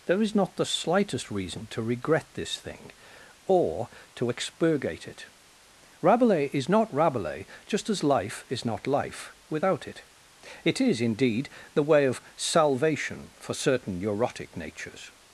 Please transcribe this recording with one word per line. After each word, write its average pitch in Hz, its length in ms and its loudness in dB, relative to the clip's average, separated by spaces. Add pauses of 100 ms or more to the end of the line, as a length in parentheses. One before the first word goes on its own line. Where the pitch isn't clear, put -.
There 185 160 2
is 214 140 0
not 196 200 2
the 156 100 0
slightest 175 640 0
reason 98 380 -6
to - 140 -6
regret 123 520 0
this - 260 -8
thing - 320 -16 (540)
or 117 440 0 (260)
to 120 140 -2
expurgate 135 800 -2
it. - 200 -16 (760)
Rabelais 190 520 4
is 135 140 0
not 214 260 2
Rabelais, 123 520 0 (200)
just - 240 -4
as - 140 -2
life 127 460 0
is 127 160 -6
not 110 220 -4
life, - 480 -4 (160)
without 156 360 0
it. - 200 -16 (580)
It - 160 0
is 202 220 2
indeed 117 480 0 (240)
the 156 80 4
way 147 240 6
of 123 160 0 (140)
"salvation" 147 1000 0
for - 140 -10
certain 120 460 0
neurotic 104 580 -4
natures. - 560 -12 (220)